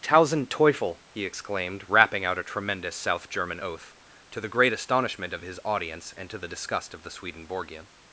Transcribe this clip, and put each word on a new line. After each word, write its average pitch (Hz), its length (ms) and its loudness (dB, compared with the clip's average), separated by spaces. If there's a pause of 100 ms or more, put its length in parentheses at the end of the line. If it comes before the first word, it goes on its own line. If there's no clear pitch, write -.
"Tausend 151 480 6
Teufel!" 135 500 4 (100)
he 104 160 -6
exclaimed, 95 640 -6
rapping 101 380 6
out 90 140 0
a 90 40 -6
tremendous 98 520 -4
South 87 340 -2
German 87 300 -4
oath, 87 380 -10 (360)
to - 80 -8
the 104 100 -6
great 120 240 4
astonishment 107 600 -2
of 85 80 -8
his 87 240 -12
audience 85 480 -4
and 95 160 -12
to 107 100 -10
the 90 80 -8
disgust - 460 -6
of 78 100 -18
the 85 80 -12
Swedenborgian. 80 800 -10 (240)